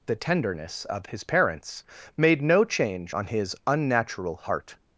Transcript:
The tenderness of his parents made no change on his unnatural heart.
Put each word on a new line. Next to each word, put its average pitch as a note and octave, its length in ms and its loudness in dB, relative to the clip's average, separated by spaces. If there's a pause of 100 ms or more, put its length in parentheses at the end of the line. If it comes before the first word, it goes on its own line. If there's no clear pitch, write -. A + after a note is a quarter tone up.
The A#2 80 0
tenderness G#2 680 -4
of G2+ 200 -6
his - 180 -12
parents A#2+ 600 -2 (340)
made D#3 240 4
no F3 240 6
change F#2 480 -2
on G2 160 -4
his G#2 300 -2 (100)
unnatural A#2+ 720 0
heart. - 400 -4 (200)